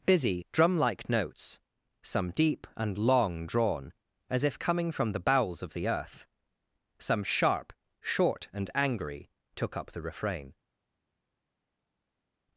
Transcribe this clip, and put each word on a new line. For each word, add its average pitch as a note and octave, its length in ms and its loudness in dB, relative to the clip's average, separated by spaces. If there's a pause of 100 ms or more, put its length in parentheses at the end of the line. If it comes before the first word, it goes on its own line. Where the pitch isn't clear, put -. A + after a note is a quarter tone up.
Busy, B2 460 4
drum F3 280 4
like B2 300 0
notes, - 500 -2 (440)
some F#2 280 -2
deep - 460 0
and G#2+ 200 -2
long G2+ 500 2
drawn, E2+ 460 0 (380)
as B2+ 140 0
if C#3+ 140 0
coming E3+ 340 0
from A2+ 200 0
the G2 60 -2
bowels G#2 420 2
of F2 120 -8
the F2 160 -2
earth, - 360 -6 (760)
some G#2 240 0
sharp, - 480 0 (280)
short, - 520 0
and G2 220 -4
angry, F#2+ 540 -2 (280)
took - 200 -4
up D#2+ 140 -6
the E2+ 100 -8
refrain. D#2 540 -6 (2000)